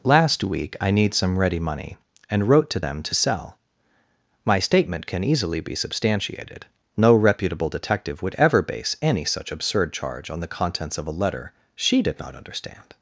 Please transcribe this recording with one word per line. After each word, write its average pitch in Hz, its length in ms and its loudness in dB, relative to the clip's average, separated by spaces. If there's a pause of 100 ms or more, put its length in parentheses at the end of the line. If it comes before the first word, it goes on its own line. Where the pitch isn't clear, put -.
Last 151 400 4
week 87 380 -2
I 98 100 2
need 104 220 4
some 92 240 0
ready 92 220 2
money 80 400 -6 (320)
and 101 180 2
wrote 151 220 6
to 98 100 -4
them 73 240 -4
to - 120 -6
sell. - 420 -4 (880)
My 101 160 4
statement 87 460 0
can 92 180 -4
easily 104 360 0
be - 140 -8
substantiated; - 920 -4 (300)
no 117 180 8
reputable 95 540 2
detective 80 540 -4
would 92 140 -4
ever 139 260 4
base - 400 -6
any 117 220 0
such - 260 -6
absurd 82 420 -2
charge 65 380 -8
on 80 80 -6
the 85 80 -6
contents 87 520 -4
of 78 100 -6
a 78 40 -6
letter 82 400 -4 (220)
she - 260 0
did - 200 -2
not 65 160 -10
understand." - 640 -16